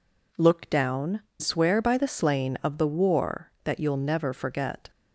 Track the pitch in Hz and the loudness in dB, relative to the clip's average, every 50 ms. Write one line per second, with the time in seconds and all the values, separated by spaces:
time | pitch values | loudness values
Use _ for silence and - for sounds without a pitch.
0 | _ _ _ _ _ _ _ - 165 165 165 - - _ - 147 131 123 131 135 | _ _ _ _ _ _ _ 4 6 6 4 4 -2 _ 0 0 2 0 -2 -4
1 | 143 165 202 214 _ _ _ - - - - 165 165 170 196 220 220 240 247 254 | -4 -4 -6 -6 _ _ _ -8 -8 -4 0 2 2 2 2 2 2 2 0 0
2 | 277 269 - - - 151 143 135 131 131 131 - - 156 143 151 156 147 147 165 | 0 -2 -2 0 0 0 2 0 -2 -2 -4 -2 -4 -4 0 0 -2 0 2 2
3 | 190 190 175 135 - - - - - _ _ _ _ 156 143 - 151 147 139 139 | 2 2 2 2 0 -2 -6 -8 -10 _ _ _ _ -6 -4 -2 -2 -2 0 0
4 | 139 143 156 165 156 135 127 - - 131 - 143 139 131 - - _ - _ _ | -2 -2 -2 -2 -2 -4 -4 -4 -6 -6 -4 -4 -4 -4 -6 -10 _ -20 _ _
5 | _ _ | _ _